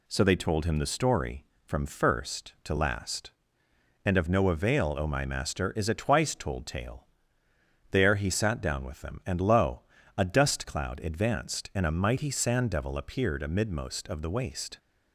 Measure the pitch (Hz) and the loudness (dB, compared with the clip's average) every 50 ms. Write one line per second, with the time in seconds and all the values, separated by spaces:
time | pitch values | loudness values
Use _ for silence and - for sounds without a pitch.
0 | _ _ - - 107 95 92 85 - 90 82 78 78 87 78 76 73 - - - | _ _ 2 4 6 6 6 4 4 0 2 2 2 2 2 2 0 -2 -2 0
1 | 127 127 123 90 65 60 60 67 _ _ _ _ _ - - 76 71 - - - | 2 2 2 2 0 -4 -6 -10 _ _ _ _ _ -4 -4 -2 -2 -4 -2 2
2 | - 139 71 60 - - - - _ - _ _ _ - 78 76 78 69 58 57 | 2 2 2 2 -4 -8 -10 -10 _ -16 _ _ _ -4 0 0 0 0 -2 -6
3 | - - - - - - _ _ _ _ _ _ _ _ _ _ _ _ _ _ | -6 -8 -8 -8 -8 -14 _ _ _ _ _ _ _ _ _ _ _ _ _ _
4 | _ 104 92 92 82 85 90 98 98 95 85 76 98 110 143 147 95 76 73 67 | _ 2 2 4 4 4 2 4 4 4 2 2 2 2 2 2 0 0 0 -2
5 | 76 78 71 67 69 67 67 65 65 - - - 92 101 - 110 98 110 107 - | -2 -2 -2 -2 -2 -4 -4 -4 -4 -6 -4 -2 -4 -2 -2 -2 -2 -2 -2 -2
6 | - - 139 156 160 143 - - - 78 67 62 65 - - 65 60 62 60 64 | 2 2 4 4 4 0 -4 -8 -8 -8 -8 -8 -8 -8 -10 -10 -10 -10 -14 -16
7 | _ _ _ _ _ _ _ _ _ _ _ _ _ _ _ _ _ _ - 98 | _ _ _ _ _ _ _ _ _ _ _ _ _ _ _ _ _ _ 4 6
8 | 95 98 107 101 101 95 - - 113 104 - - - 85 71 67 65 65 - - | 6 6 6 4 2 0 0 2 2 2 0 0 -2 -2 -2 -2 -4 -8 -12 -12
9 | - - - - _ - 90 85 92 101 113 117 90 65 62 - _ _ _ - | -12 -12 -12 -10 _ -4 -2 2 4 6 6 6 4 2 -2 -8 _ _ _ -20
10 | - - _ - 98 90 - 135 143 139 - - - - - 78 69 64 60 - | -20 -8 _ -2 -2 2 4 4 4 4 2 -4 -6 -6 -4 -4 -4 -4 -6 -6
11 | - 82 76 82 104 120 110 64 - - - - - - _ 101 90 78 80 87 | -6 -6 -2 -2 -2 -2 -2 -4 -6 -8 -8 -8 -10 -6 _ 0 0 0 2 2
12 | 95 104 127 131 151 143 - - - 123 120 127 123 113 87 73 67 69 69 71 | 2 2 0 0 -2 -4 -2 -2 0 0 2 2 0 0 0 -2 -2 -2 -6 -6
13 | - - - - 127 95 71 67 71 73 82 101 110 110 87 71 65 67 - - | -6 -6 -4 0 0 0 0 -2 -2 -2 0 0 0 0 -2 -4 -4 -6 -8 -10
14 | - - 95 73 76 82 92 123 135 78 71 - - - - - _ _ _ _ | -8 -6 -6 -6 -4 -4 -2 -2 -4 -4 -8 -10 -10 -12 -14 -18 _ _ _ _
15 | _ _ | _ _